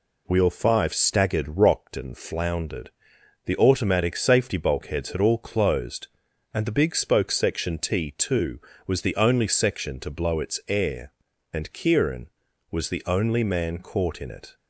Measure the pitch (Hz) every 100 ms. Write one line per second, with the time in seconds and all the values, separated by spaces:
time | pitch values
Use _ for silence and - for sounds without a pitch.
0 | _ _ - 92 90 - 113 113 82 -
1 | - 101 95 82 73 80 101 78 _ 67
2 | 65 - - 82 85 85 78 65 - _
3 | _ _ _ _ - 92 120 135 104 90
4 | 85 - - 127 123 90 78 71 - 76
5 | 67 - 104 117 - 110 101 71 62 -
6 | - _ _ _ _ 113 107 117 160 -
7 | - 117 - - 101 - 90 82 - 98
8 | 76 - - 123 78 58 - - - 92
9 | 98 - 110 127 107 - 107 - - 65
10 | 85 73 85 80 69 - - 101 85 62
11 | 65 _ _ _ _ 80 80 - 165 165
12 | 80 64 62 _ _ _ _ 82 - -
13 | - 92 113 120 107 90 82 85 - 101
14 | 90 - 65 52 - _